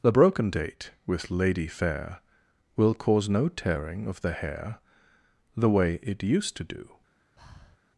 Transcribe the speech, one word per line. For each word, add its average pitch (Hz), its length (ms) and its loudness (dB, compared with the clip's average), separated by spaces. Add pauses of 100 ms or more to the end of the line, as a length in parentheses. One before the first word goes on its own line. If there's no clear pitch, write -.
The 120 80 6
broken 127 400 6
date - 420 -6 (140)
with 90 240 -4
lady 90 380 0
fair 76 540 -6 (540)
Will 110 180 4
cause 107 360 2
no 110 200 2
tearing 85 580 -4
of 92 140 -8
the 87 120 -4
hair 80 500 -10 (760)
The 113 120 2
way 90 340 2
it 98 180 -8
used 143 360 -2
to 87 80 -8
do. - 320 -14 (1000)